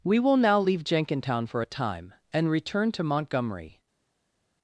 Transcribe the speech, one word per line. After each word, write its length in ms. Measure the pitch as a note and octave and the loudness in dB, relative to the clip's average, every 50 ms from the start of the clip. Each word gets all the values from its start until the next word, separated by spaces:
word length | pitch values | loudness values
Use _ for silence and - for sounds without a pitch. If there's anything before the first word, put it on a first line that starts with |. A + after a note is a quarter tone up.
| _ | _
We 140 | E3+ G#3 | 2 2
will 200 | A#3 A#3+ C#4 C4+ | 4 4 4 4
now 220 | C4 A#3+ G#3 G3+ G#3 | 6 6 4 4 4
leave 240 | G3 F#3+ F#3+ F3 D3+ | 4 2 0 0 0
Jenkintown 600 | - E3+ D#3 D#3 - D#3 C#3 - C3+ B2 A#2 A#2 | 0 0 0 0 0 -2 -4 -2 -2 -2 -2 -2
for 140 | A2+ - A#2+ | -4 -4 -6
a 60 | A#2 | -6
time, 480 | _ - - B2+ G#2+ F#2 E2+ F2 F#2 - _ _ _ - | _ -4 -4 -4 -4 -4 -6 -10 -16 -20 _ _ _ -2
and 160 | D#3 E3 D#3+ | -2 0 0
return 440 | D#3 D#3+ - - - G3+ G#3+ A3+ G#3 | 0 -2 -2 -2 -2 0 0 0 -2
to 100 | - F3 | -2 -2
Montgomery. 760 | D3+ C#3+ D3 D3+ - - C3 B2 A2+ G2 F2 E2 D#2+ - _ _ _ _ _ _ _ _ _ _ _ _ _ _ _ _ _ | -2 -2 -2 -2 -2 -2 -2 -2 -2 -6 -8 -12 -16 -20 _ _ _ _ _ _ _ _ _ _ _ _ _ _ _ _ _